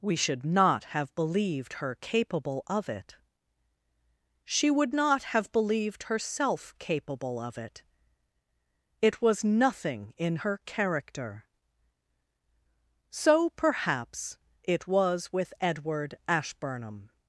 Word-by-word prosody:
We 200 -3 0
should 145 -5 +1
not 185 +4 +5
have 145 -3 -4
believed 165 - -1
her 135 -4 -5
capable 165 - -2
of 205 0 -2
it; 100 -3 -9 1.3
she 295 - +3
would 290 -2 +2
not 290 -2 +4
have 225 -4 0
believed 215 -2 0
herself 245 +5 -2
capable 135 -6 -4
of 120 0 -9
it. 115 -1 -12 1.2
It 220 -1 +4
was 225 -2 +4
nothing 195 - +1
in 170 0 -1
her 200 -1 -1
character. 140 - -3 1.6
So, 320 +2 +5
perhaps, 315 -2 -1 0.2
it 175 0 -1
was 185 -2 +2
with 185 -2 -2
Edward 155 -4 -2
Ashburnham. 125 -10 -3
175 Hz, 110 wpm, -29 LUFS, 140-215 Hz, 1.6 s, not